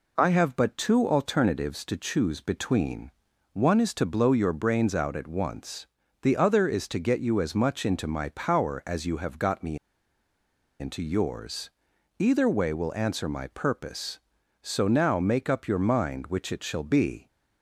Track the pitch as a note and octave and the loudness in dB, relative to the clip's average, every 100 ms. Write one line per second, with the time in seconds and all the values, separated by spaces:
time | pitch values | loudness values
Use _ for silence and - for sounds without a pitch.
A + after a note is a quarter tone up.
0 | _ - E3 F3+ D#3+ C3 A#2 - - A#3 | _ 2 4 6 4 2 0 0 2 2
1 | - D3 - - A2 D2 C#2+ C#2+ - F#2 | 4 0 2 2 4 2 -2 -6 -8 -6
2 | - D#3 F#2+ D2+ - F#2 - B2 C#2+ A1+ | -2 0 0 0 -4 -4 0 2 2 -4
3 | B1+ _ _ _ _ F#2+ C3 G#3+ A#3 - | -12 _ _ _ _ 0 2 4 0 -2
4 | G#2 G#2+ A#2+ B2+ F#2+ D#2 A2+ A2+ A2+ F2+ | -2 2 2 4 2 0 0 2 2 0
5 | D2 C#2+ D2 E2+ E2 A1 - - - _ | -2 -6 -6 -4 -4 -6 -14 -16 -18 _
6 | _ _ C3+ A#2+ F#3 G#3+ F3+ G#2 - G2+ | _ _ 0 2 4 4 2 -2 -2 -4
7 | F2 B2 A#2+ G#2+ E2 G#2 B2+ - A2 F2+ | 0 0 0 0 0 2 0 0 -2 -2
8 | D#2 D#2 D2 - - E3+ E2+ C#2 - E2+ | -2 -4 -6 -6 0 0 0 -4 -6 -4
9 | E2 D#2 E2+ D#2 G2 - E2 D2+ _ _ | -2 -4 -6 -2 -2 -2 -6 -8 _ _
10 | _ _ _ _ _ _ _ _ C#2 - | _ _ _ _ _ _ _ _ -10 -6
11 | D#2+ G2 D#2 A1+ A1 - - _ _ _ | -2 0 -2 -4 -10 -12 -12 _ _ _
12 | _ _ G#3 C4+ B3+ G#2+ E2+ D#2 E2 G#2+ | _ _ 2 4 2 2 0 0 -2 -2
13 | A2 - E2+ C#2+ C2 - D3 - - - | -2 -2 -4 -6 -8 -4 -4 -2 -8 -10
14 | - - _ _ _ _ - - G2+ B2+ | -12 -12 _ _ _ _ -8 0 2 4
15 | E3 F#2 F#2 B2+ - C3+ - F#2+ G2+ B2+ | 2 2 2 0 0 -4 0 0 2 2
16 | D#2+ C2+ C2 F2+ - - - E2+ D2+ C#3+ | 0 -4 -6 -6 -4 -8 -6 -6 0 2
17 | D#2+ A1 _ _ _ _ | 2 -4 _ _ _ _